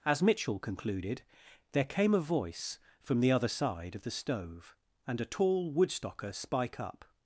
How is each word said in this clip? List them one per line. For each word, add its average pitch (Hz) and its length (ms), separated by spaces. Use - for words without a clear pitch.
As 147 180
Mitchell 151 360
concluded, 98 600
there 143 120
came 208 280
a 202 60
voice 143 600
from 123 200
the 127 120
other 120 160
side 90 480
of 104 80
the - 80
stove, 85 640
and 123 160
a 156 40
tall 190 460
Woodstocker 117 640
spike - 460
up. - 260